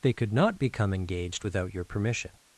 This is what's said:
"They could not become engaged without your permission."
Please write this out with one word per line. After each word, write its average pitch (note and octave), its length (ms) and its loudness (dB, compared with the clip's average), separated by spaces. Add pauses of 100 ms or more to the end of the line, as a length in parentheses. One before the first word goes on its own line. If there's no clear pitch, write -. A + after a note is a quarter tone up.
"They B2+ 120 4
could G#2+ 200 0
not F#3 240 4
become G#2+ 380 0
engaged F2+ 500 -4
without F#2+ 320 -2
your F2+ 80 -4
permission." G#2+ 480 -2 (260)